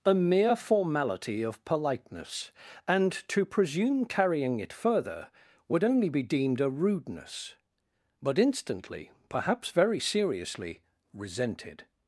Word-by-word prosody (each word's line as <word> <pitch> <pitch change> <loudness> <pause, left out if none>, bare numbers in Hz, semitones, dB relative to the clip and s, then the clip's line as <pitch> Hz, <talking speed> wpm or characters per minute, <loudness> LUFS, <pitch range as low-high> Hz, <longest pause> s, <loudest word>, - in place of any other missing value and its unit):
A 195 -1 +6
mere 190 +6 +5
formality 145 - 0
of 110 0 -6
politeness; 150 -4 -4 0.4
and 190 +1 +4 0.2
to 200 -1 +2
presume 205 - +1
carrying 155 - +1
it 95 - -9
further 230 +1 -1 0.4
would 170 +4 +1
only 235 -3 +4
be 145 -3 0
deemed 135 -1 0
a 140 -1 +2
rudeness, 185 +7 -3 0.7
but 140 +6 0
instantly, 270 +5 -1 0.2
perhaps 240 0 -1
very 195 +4 +4
seriously, 90 - -2 0.3
resented. 105 +3 -6
175 Hz, 115 wpm, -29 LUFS, 130-205 Hz, 0.7 s, A